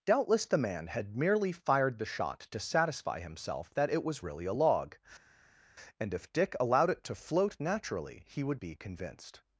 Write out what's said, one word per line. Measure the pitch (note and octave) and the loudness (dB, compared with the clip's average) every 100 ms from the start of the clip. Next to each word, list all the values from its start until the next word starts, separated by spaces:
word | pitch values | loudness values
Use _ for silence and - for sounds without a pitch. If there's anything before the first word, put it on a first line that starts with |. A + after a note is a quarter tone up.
Doubtless | - B3 G#3 G#3+ - | 4 4 6 2 4
the | E3 | 2
man | A2 F2 E2 | 2 -2 -4
had | A#2 G2+ | -6 -4
merely | A2 E3+ G#3+ F#3+ | 0 2 2 0
fired | E3+ - C#3 C3+ A2 | -2 2 4 4 0
the | |
shot | A2 - D#2+ B1+ - | -6 -2 -4 -4 -8
to | G#2+ | -8
satisfy | - E3 D#3+ C#3+ - - | 0 2 2 -2 -6 -6
himself | F2 D#2 - C#2 E2 | -8 -10 -6 -6 -4
that | - C#3+ | -2 0
it | D#3+ | 0
was | D#3+ D3 | -2 -6
really | E2+ D2+ | -8 -4
a | F2+ | -4
log, | A#2 D#3 F#2 C#2+ - - - _ _ _ _ _ - - _ | 2 4 4 0 -12 -20 -20 _ _ _ _ _ -20 -20 _
and | A2 | -4
if | F2+ - | -4 -4
Dick | D3+ F#3 - | 0 0 0
allowed | B2 B2+ F3 | 2 4 4
it | - | 0
to | - | -6
float | G#2+ - E3 G3+ - | -10 0 2 2 -2
naturally | D3+ G3+ - F#2+ C#2 - | -4 -4 -4 -6 -6 -12
he | - - | -10 -6
would | C#3 C#3+ | -4 -4
be | F2 | -6
convinced. | D#2 G2 F2 F2 - - - _ | -10 -10 -8 -10 -10 -20 -20 _